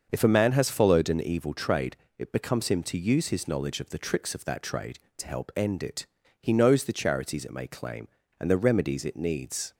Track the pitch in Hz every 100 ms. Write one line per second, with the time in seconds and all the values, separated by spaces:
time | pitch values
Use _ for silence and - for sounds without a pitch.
0 | _ 104 113 110 117 131 127 - 104 85
1 | 78 82 - 85 73 71 - 80 64 -
2 | _ - - 117 - 120 - 92 82 90
3 | 92 139 - 98 - 71 71 - - 78
4 | - - - - - - - - 53 -
5 | _ - - 65 - - 104 90 - -
6 | - _ _ _ - 113 117 135 - -
7 | 87 67 - 76 64 65 64 - 60 58
8 | 55 _ _ _ 82 92 120 113 71 69
9 | 76 - 85 76 64 - -